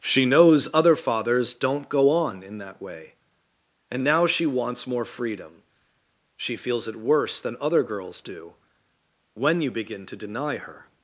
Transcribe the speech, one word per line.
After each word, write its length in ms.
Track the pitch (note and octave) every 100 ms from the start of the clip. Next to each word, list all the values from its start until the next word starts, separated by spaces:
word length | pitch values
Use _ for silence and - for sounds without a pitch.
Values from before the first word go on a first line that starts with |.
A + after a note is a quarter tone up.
She 240 | - C3+
knows 420 | B2+ C#3+ E3+ D3+ -
other 220 | D#3 E3+
fathers 580 | D3+ - A2+ G#2+ B2 A#2
don't 340 | - C3 D3 -
go 220 | C#3+ C#3
on 340 | E3 D3 F#2+
in 140 | F#2+ G#2+
that 240 | G2 F#2
way. 320 | F#2+ E2 D#2 _ _ _ _ _ _ _ _
And 140 | B2+
now 240 | C3+ D#3 E3+
she 200 | - D#3+
wants 420 | B2+ A#2+ A#2+ B2+
more 180 | B2 A2+
freedom, 560 | - A#2+ G2+ E2 E2 _ _ _ _ _ _ _ -
she 200 | - A#2
feels 320 | B2+ A#2+ G#2+
it 80 | A2
worse 440 | A2+ D3+ A#2 -
than 160 | A#2+ A#2
other 240 | D3 E3
girls 380 | A2+ G#2 F#2 -
do 320 | - F2 E2 _ _ _ _ _ _ _ _
when 280 | - C#3 E3+
you 80 | C#3
begin 360 | A2 G#2+ G2+ F#2
to 100 | G2
deny 420 | G#2 A2 D3 A#2
her. 320 | - D#2 - _